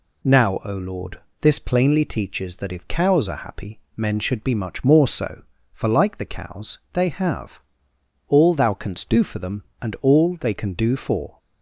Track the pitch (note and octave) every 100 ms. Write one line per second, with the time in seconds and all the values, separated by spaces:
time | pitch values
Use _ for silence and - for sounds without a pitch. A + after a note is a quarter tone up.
0 | _ _ C3+ C3 G#2+ F#2+ G#2+ G2 F#2 F#2
1 | F2+ - _ _ D3+ D3 - B2 C3+ D3+
2 | D3 A2+ F#2+ - F#2 - G2 F2+ _ -
3 | F#3 F3+ G2 D2 - - G2+ A2 _ -
4 | A2 G#2+ - A#2 - A2+ F#2 - B2+ D#3
5 | C3+ - - - - _ _ - A2 A#2+
6 | G#3 - G#2 - E2+ - - - _ -
7 | F3+ - F#3 E2 - - _ _ _ _
8 | _ _ _ C#3+ E3+ D#3 A#2+ G2 G#2 F2
9 | - A2+ G3+ F#2+ F#2 G2+ - _ A#2 -
10 | C3+ D3 E3+ F3 B2 G2 G2+ F2 A2+ C3
11 | - G2 C#2+ _ _ _